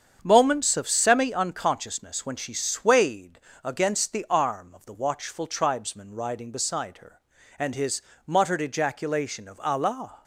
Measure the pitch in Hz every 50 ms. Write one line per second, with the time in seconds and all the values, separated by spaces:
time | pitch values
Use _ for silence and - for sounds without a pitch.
0 | _ _ _ - - 175 208 240 254 269 294 294 269 - - 160 - - - -
1 | - 220 240 262 269 262 - 180 185 180 180 - - 170 147 - - 107 - -
2 | - 92 - - - 135 127 - - - 113 - - - - - - 220 254 254
3 | 202 139 113 98 90 90 87 - _ - - - - 131 131 - 185 202 208 -
4 | - - - 214 170 _ 175 160 143 123 107 95 90 90 92 92 - - 101 101
5 | 127 143 139 - - - - - 165 156 - - 160 147 131 120 107 - - 104
6 | 98 101 101 110 117 120 120 110 117 117 113 127 - - 175 156 127 95 87 -
7 | - - - _ _ _ _ _ - - - - 147 139 120 135 139 131 - -
8 | _ - - _ _ - 165 185 196 175 180 156 151 139 117 156 156 139 131 -
9 | 160 151 151 151 147 127 - - 101 95 98 - - 151 143 135 147 196 247 262
10 | 226 - - - _